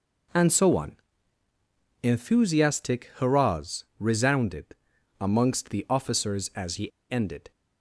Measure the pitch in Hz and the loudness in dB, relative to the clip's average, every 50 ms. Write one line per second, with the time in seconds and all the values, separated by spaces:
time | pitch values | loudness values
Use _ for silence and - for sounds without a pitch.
0 | _ _ _ _ _ _ - 170 175 165 - - 190 185 123 80 73 76 - _ | _ _ _ _ _ _ 0 2 2 4 4 4 4 4 4 2 -2 -8 -14 _
1 | _ _ _ _ _ _ _ _ _ _ _ _ _ _ _ _ _ _ _ _ | _ _ _ _ _ _ _ _ _ _ _ _ _ _ _ _ _ _ _ _
2 | - 120 120 117 - - 226 240 233 185 156 151 151 147 143 - - - - 120 | 0 0 0 0 0 2 2 2 4 4 4 2 2 2 2 -2 -4 -4 -4 -4
3 | - - - - 131 127 135 143 135 113 87 76 78 - - - - _ _ _ | -4 -18 -6 -4 0 2 2 4 4 2 0 -2 -6 -10 -14 -14 -14 _ _ _
4 | 101 113 113 104 123 135 143 135 120 95 - 73 - _ - _ _ _ _ _ | -2 -2 0 2 2 2 2 2 0 -2 -4 -8 -14 _ -20 _ _ _ _ _
5 | _ _ _ _ 98 98 104 113 123 131 131 - - - - 101 - - 131 135 | _ _ _ _ -2 0 2 2 2 2 0 -2 -8 -6 -8 -8 -4 -2 -4 -4
6 | - - 117 - - 104 101 98 95 - _ 107 95 90 87 92 104 - _ _ | -2 -4 -4 -4 -4 -4 -6 -6 -6 -8 _ -8 -8 -8 -8 -8 -8 -10 _ _
7 | _ _ 127 123 110 87 76 71 _ - _ _ _ _ _ _ | _ _ -4 -4 -4 -4 -6 -12 _ -20 _ _ _ _ _ _